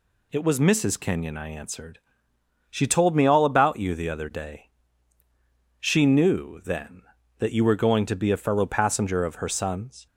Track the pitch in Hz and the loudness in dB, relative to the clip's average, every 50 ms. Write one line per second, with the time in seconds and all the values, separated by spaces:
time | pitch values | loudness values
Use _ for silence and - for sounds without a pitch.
0 | _ _ _ _ _ _ - 143 160 160 147 127 147 180 214 214 - 101 - - | _ _ _ _ _ _ -6 -2 0 0 2 4 4 4 4 2 0 -4 -4 -4
1 | - - 90 85 82 80 76 76 78 78 78 76 73 73 - - 78 80 82 _ | -4 -4 -4 -4 -4 -6 -8 -10 -10 -10 -12 -12 -12 -12 -14 -14 -14 -18 -20 _
2 | _ _ _ _ _ _ _ _ _ _ _ _ _ _ - - 139 123 - 170 | _ _ _ _ _ _ _ _ _ _ _ _ _ _ -4 -4 -2 0 2 4
3 | 175 180 160 151 139 135 143 151 151 143 127 135 135 156 - - 98 92 85 80 | 4 4 4 4 6 6 6 6 4 4 4 4 4 4 2 -2 -4 -4 -2 -2
4 | 85 82 80 78 78 76 73 - 76 76 76 - _ _ _ _ _ _ _ _ | -4 -6 -4 -6 -8 -8 -8 -10 -10 -10 -14 -18 _ _ _ _ _ _ _ _
5 | _ _ _ _ _ _ _ _ _ _ _ _ _ _ _ _ - - - 160 | _ _ _ _ _ _ _ _ _ _ _ _ _ _ _ _ -6 -2 0 2
6 | 147 139 135 143 160 190 147 82 71 73 82 - 92 92 87 76 73 - 90 90 | 4 4 4 4 4 4 2 0 -4 -10 -16 -16 -8 -6 -6 -6 -8 -14 -20 -20
7 | _ _ _ _ _ _ _ _ - 113 117 113 113 113 110 101 117 113 113 107 | _ _ _ _ _ _ _ _ -6 -2 0 2 2 2 2 2 2 2 2 2
8 | 101 101 107 92 107 101 98 - - 110 104 104 98 - - - 107 104 - - | 0 -2 -4 -2 0 0 0 0 0 -2 0 0 -2 0 0 0 0 0 0 -2
9 | 107 92 95 90 87 82 - - 92 85 - - 95 95 92 92 113 127 - - | -4 -2 -2 -2 -2 -4 -6 -8 -8 -6 -6 -4 -4 -4 -6 -6 -10 -14 -18 -20
10 | - _ _ | -20 _ _